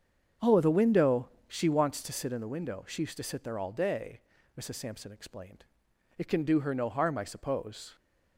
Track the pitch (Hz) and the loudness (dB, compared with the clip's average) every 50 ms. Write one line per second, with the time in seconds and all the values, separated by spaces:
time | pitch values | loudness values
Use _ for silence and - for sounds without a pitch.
0 | _ _ _ _ _ _ _ _ 220 240 220 185 147 160 156 190 226 233 220 185 | _ _ _ _ _ _ _ _ 4 6 6 8 6 6 6 6 6 6 6 6
1 | 156 135 127 123 123 - - _ _ _ - - - 160 147 151 151 143 143 - | 6 6 4 2 0 -6 -18 _ _ _ -6 0 2 2 4 4 2 2 0 -6
2 | - - - - - 131 123 117 110 107 131 165 175 131 98 95 - - - - | -10 -10 -8 -6 -6 -4 -4 -4 -6 -6 -6 -6 -6 -6 -8 -8 -10 -10 -6 -6
3 | 156 - - - 135 - - 131 _ 120 113 104 95 92 107 139 180 202 160 110 | -6 -6 -6 -10 -8 -8 -8 -8 _ -6 -6 -4 -6 -6 -2 -2 -2 0 0 -4
4 | 107 - 110 - _ _ _ _ _ _ _ - - - 170 - - 117 107 - | -6 -10 -14 -18 _ _ _ _ _ _ _ -14 -12 -10 -10 -8 -8 -10 -10 -10
5 | - 104 104 - - - - 101 92 95 101 - - _ _ _ _ _ _ _ | -14 -16 -16 -16 -18 -16 -14 -16 -16 -16 -18 -20 -20 _ _ _ _ _ _ _
6 | _ _ _ - 165 - - 165 151 139 160 151 135 147 135 127 120 113 - 135 | _ _ _ -12 -4 -2 -2 0 2 2 2 2 2 0 -2 -2 -2 -2 0 0
7 | 156 170 147 113 101 - - - - 139 139 110 - 107 110 - - - - _ | 0 0 0 -4 -6 -8 -10 -10 -4 -4 -4 -4 -4 -8 -14 -14 -18 -18 -20 _
8 | _ _ _ _ _ _ _ | _ _ _ _ _ _ _